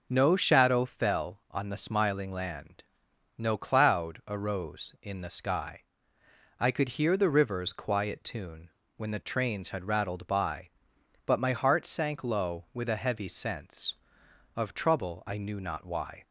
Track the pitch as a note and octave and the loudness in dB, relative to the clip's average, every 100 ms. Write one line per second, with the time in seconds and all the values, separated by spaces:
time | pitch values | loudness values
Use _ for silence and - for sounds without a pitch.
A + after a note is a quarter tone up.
0 | _ B2+ C#3 F3+ - C#3+ B2+ B2 B2+ - | _ 4 4 4 4 6 6 4 0 -2
1 | A2 F2+ D#2 G#2 _ G2 G2+ G2+ - G#2+ | 0 0 -4 -10 _ -6 -4 -6 -2 0
2 | G#2 G2 F#2+ F#2 F#2 D2+ D2 - _ _ | 2 0 -4 -4 -6 -8 -12 -20 _ _
3 | _ _ _ - A2+ A2 - C3 C#3+ F#2 | _ _ _ -4 -2 -2 2 6 6 4
4 | E2 E2 - G#2 G#2 G2+ D#2+ - - _ | -2 -10 -8 -4 -2 -2 -4 -8 -14 _
5 | G#2 F#2+ F2 - G2+ F2+ D2 - _ _ | -10 -8 -6 -6 -2 -4 -4 -14 _ _
6 | _ _ _ _ _ _ B2+ B2+ C3 - | _ _ _ _ _ _ -2 2 -2 2
7 | D3+ G3 F#3+ C#3+ B2 F#2 F2+ - - G2+ | 0 4 4 4 4 0 -4 -4 -2 0
8 | G#2 - - A#2 F2+ D#2+ E2 _ _ - | 0 -4 -6 -6 -8 -12 -16 _ _ -8
9 | G#2+ G#2+ - C3 B2+ G#2 F#2 F#2+ F2+ G#2+ | -6 -4 -4 -2 -2 -2 -6 -6 0 0
10 | F#2+ F2+ F2 G2 F2 D2 - _ _ _ | 0 -4 0 0 0 -4 -12 _ _ _
11 | _ _ - A#2 B2+ B2 C3 D#3+ - - | _ _ 0 2 2 2 4 4 2 0
12 | D3+ D3 B2 G#2+ F2+ E2+ - A#2+ A2+ G#2+ | 0 -2 -2 0 0 -4 -8 -6 -2 0
13 | A#2+ A#2 G2 - A#2 E2 D#2 - - - | -2 -2 -2 0 0 -6 -10 0 0 0
14 | _ _ _ - _ - A2 - E3 D#3 | _ _ _ -20 _ -4 -4 0 2 2
15 | F#2+ E2+ - G#2 G2+ G#2 F#2 D#2+ F2+ E2+ | 0 -6 -6 -6 -4 -4 -6 -6 -4 -6
16 | C#2+ - _ | -6 -12 _